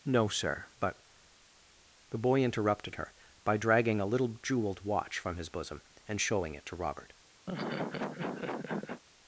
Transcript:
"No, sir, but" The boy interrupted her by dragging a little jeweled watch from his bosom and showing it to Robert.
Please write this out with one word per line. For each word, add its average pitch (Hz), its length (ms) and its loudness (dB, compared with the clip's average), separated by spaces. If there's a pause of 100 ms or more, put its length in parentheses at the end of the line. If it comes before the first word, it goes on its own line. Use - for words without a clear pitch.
"No, 120 220 6
sir, - 380 -2 (140)
but" 95 180 0 (1080)
The - 80 -6
boy 127 260 4
interrupted 107 520 0
her - 180 -8 (320)
by 107 140 4
dragging 113 420 6
a 98 60 2
little 117 360 0
jeweled 107 400 0
watch 101 360 -2
from 87 180 -4
his 85 140 -8
bosom 78 340 -6 (240)
and 104 140 -4
showing 87 340 0
it 71 120 -14
to 87 100 -8
Robert. 80 380 -6 (2250)